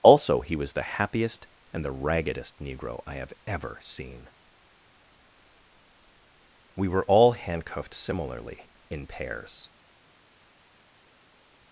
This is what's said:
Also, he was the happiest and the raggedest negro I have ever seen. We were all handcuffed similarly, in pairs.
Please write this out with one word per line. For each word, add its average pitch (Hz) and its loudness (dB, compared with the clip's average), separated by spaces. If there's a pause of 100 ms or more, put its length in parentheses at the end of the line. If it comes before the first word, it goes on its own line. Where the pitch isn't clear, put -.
Also, 104 10
he 80 -4
was 71 -4
the - -2
happiest - -4 (260)
and 82 -6
the 69 -4
raggedest 69 -4
negro 65 -10
I 71 -12
have 65 -12 (120)
ever 73 -8
seen. 64 -12 (2500)
We 95 -2
were 92 0
all 113 8
handcuffed 85 -8
similarly, 60 -8 (200)
in 71 -10
pairs. - -12 (2000)